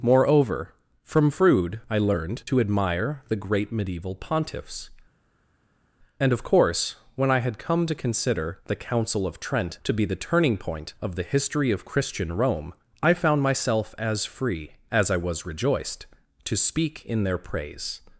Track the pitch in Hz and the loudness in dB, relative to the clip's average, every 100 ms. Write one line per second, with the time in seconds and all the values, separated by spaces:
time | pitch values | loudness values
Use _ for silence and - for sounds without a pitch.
0 | 117 131 131 147 123 87 - _ _ _ | 6 6 6 4 4 -2 -6 _ _ _
1 | _ 156 151 - 185 117 87 110 - 110 | _ 2 2 4 6 6 2 -6 -2 0
2 | 104 92 80 110 - 127 104 101 95 87 | 2 0 -2 -8 0 0 2 2 0 0
3 | 120 147 - 110 92 104 104 113 92 85 | -2 -6 -6 -6 0 0 0 -4 -4 -4
4 | 92 95 - 160 160 - - - - - | -8 -10 -4 -2 -2 -8 -12 -16 -16 -20
5 | - _ _ _ _ _ _ _ _ _ | -20 _ _ _ _ _ _ _ _ _
6 | _ _ 135 120 - 185 98 85 - - | _ _ 0 0 4 4 6 2 -6 -10
7 | _ - 135 131 123 110 - 170 165 151 | _ -2 2 2 0 -6 -2 0 0 -2
8 | 123 113 127 92 80 85 - 107 - 120 | -2 -2 -2 -2 -2 -8 -6 -6 -2 -2
9 | 110 107 95 - - 127 87 - - 110 | 0 -2 -2 -4 -4 -2 -2 -4 -2 0
10 | 98 92 - 170 156 101 - 80 76 - | 0 -2 0 2 2 0 -4 -8 -10 -8
11 | 104 87 - 139 - 147 139 98 - 139 | -6 -6 0 0 0 -2 0 0 -2 -4
12 | - - 85 87 127 82 78 - _ _ | -4 -4 -4 0 0 0 -6 -14 _ _
13 | 156 175 160 147 135 131 - 110 104 - | 0 2 2 2 2 0 0 0 -2 -6
14 | 113 107 - - 127 82 76 - _ 113 | -4 -2 -6 -4 -4 -4 -8 -18 _ 0
15 | 98 92 87 82 90 80 123 104 - - | 2 0 0 -4 -8 -4 0 0 -4 -12
16 | - - _ _ - 107 - 160 160 - | -18 -20 _ _ -4 -2 -2 -2 -4 -6
17 | - 113 95 87 - 90 73 - - - | -4 -2 0 -2 -4 -6 -6 -10 -10 -12
18 | - | -16